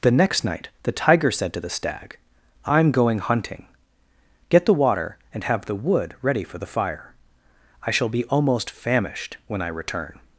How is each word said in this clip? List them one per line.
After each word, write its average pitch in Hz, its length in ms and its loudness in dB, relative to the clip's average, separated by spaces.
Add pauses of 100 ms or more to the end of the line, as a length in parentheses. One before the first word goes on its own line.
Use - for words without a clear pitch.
The 123 100 6
next 185 320 2
night 85 260 -6 (120)
the - 100 -2
tiger 156 380 4
said 92 240 -4
to - 80 -6
the 85 80 -8
stag, - 480 -8 (480)
"I'm 151 260 4
going 120 280 2
hunting. - 480 -4 (800)
Get 175 160 6
the 208 100 4
water 110 440 0 (160)
and 110 100 -6
have 110 220 -2
the 107 100 -4
wood 110 460 -2
ready 127 220 0
for - 140 -12
the 98 80 -8
fire. 92 480 -6 (680)
I 117 80 -2
shall 117 180 0
be 117 160 -2
almost 139 440 0
famished - 640 -4 (120)
when 104 120 -6
I 87 80 -4
return." 80 520 -8 (180)